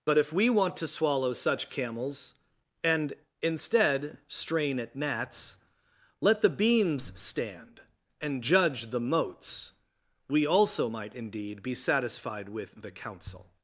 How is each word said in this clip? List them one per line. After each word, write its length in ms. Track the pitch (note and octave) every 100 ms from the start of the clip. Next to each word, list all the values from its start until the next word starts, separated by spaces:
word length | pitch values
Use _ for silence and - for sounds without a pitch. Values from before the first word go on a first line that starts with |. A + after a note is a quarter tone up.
But 120 | - D3+
if 160 | D3
we 160 | E3 A#3
want 280 | A3 F#3 -
to 100 | D#3+
swallow 460 | - D#3 C#3 C3
such 360 | A#2+ D#3+ C#3 -
camels, 640 | - A#2+ A#2 C3+ C#3 - _ _ _ _ _
and, 300 | E3 D#3+ D3+ - _ _
instead, 760 | E3 D#3+ - A3+ E3+ C3+ D3 - _
strain 520 | - - D#3+ D3 C3
at 160 | A#2
gnats, 640 | C3+ D3 A#2 B2 - - - _ _ _ _ _ _
let 220 | F#3+ G#3+
the 80 | F#3+
beams 720 | C3+ A3 A#3 F#3+ C#3+ - -
stand 600 | - - A2+ F2+ - - - _ _ _
and 240 | D3+ C3
judge 460 | A#2 F#3 F3 B2+ A2+
the 100 | A#2+
motes, 760 | A#2+ D#3+ G#2 - - - - _ _ _ _ _ -
we 180 | D3
also 440 | D3 F#3 G#3 - B2
might 280 | A2+ G#2 B2
indeed 460 | A2+ G#2+ G#2 G#2
be 120 | A2+
satisfied 760 | D#3+ - C#3+ B2 - - G#2+ G2+
with 320 | A2 G2 -
the 100 | G2+
Council. 580 | F#2+ A#2+ F#2+ - F2+ - _